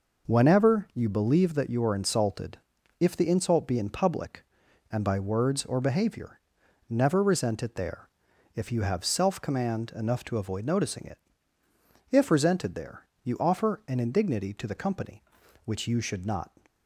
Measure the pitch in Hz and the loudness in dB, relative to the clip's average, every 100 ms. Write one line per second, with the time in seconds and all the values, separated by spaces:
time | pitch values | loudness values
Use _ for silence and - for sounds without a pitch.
0 | _ _ - 117 135 196 226 220 - 123 | _ _ 0 6 8 8 6 4 -2 -2
1 | 113 101 107 156 185 147 - 120 117 98 | 0 0 2 4 4 0 -2 0 0 0
2 | 95 113 104 - 92 - _ _ _ _ | 0 0 0 -2 -12 -12 _ _ _ _
3 | 175 - 165 180 - 165 127 120 104 - | 0 2 2 2 4 2 2 -2 -2 0
4 | 190 156 - - _ _ _ _ _ 110 | 0 0 -8 -14 _ _ _ _ _ -2
5 | 101 98 98 110 127 139 - 127 131 143 | 0 0 0 0 0 -2 -2 -2 0 0
6 | 226 - - - _ _ _ _ _ 117 | -2 -4 -14 -18 _ _ _ _ _ 2
7 | 139 185 202 180 120 110 117 - 85 - | 2 4 2 2 0 -2 -6 -6 -6 -8
8 | - _ _ _ _ - - 117 101 90 | -18 _ _ _ _ -10 -4 -2 0 -2
9 | - - 190 185 - 135 120 113 113 - | -2 0 0 0 -4 -2 0 -2 -6 -4
10 | 113 123 - 113 95 95 117 190 160 - | -2 -2 -2 -4 -4 -6 -2 -2 -2 -6
11 | - 76 _ _ _ _ _ _ _ _ | -14 -18 _ _ _ _ _ _ _ _
12 | _ 262 269 151 160 185 95 82 73 - | _ 2 4 4 4 0 -4 -8 -12 -16
13 | _ _ 123 120 151 185 220 202 - 127 | _ _ -6 0 0 2 0 -2 -4 -2
14 | 117 - 208 110 98 104 107 98 - - | 0 0 0 -2 -4 -6 -8 -4 -4 -4
15 | - - _ _ _ _ - 104 - 117 | -8 -12 _ _ _ _ -6 -4 -2 -2
16 | - 101 95 98 - _ _ _ | -2 -6 -4 -4 -6 _ _ _